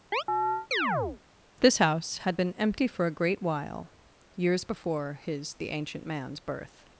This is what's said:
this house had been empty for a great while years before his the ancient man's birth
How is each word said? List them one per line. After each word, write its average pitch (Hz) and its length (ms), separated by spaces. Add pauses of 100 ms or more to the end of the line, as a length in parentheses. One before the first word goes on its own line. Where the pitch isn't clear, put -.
(1600)
this 254 180
house 165 400
had 180 180
been 180 240
empty 214 260
for 180 220
a 165 40
great 175 300
while 160 480 (460)
years 180 280
before 147 600
his 151 320
the 110 160
ancient 151 360
man's 139 320
birth - 520 (100)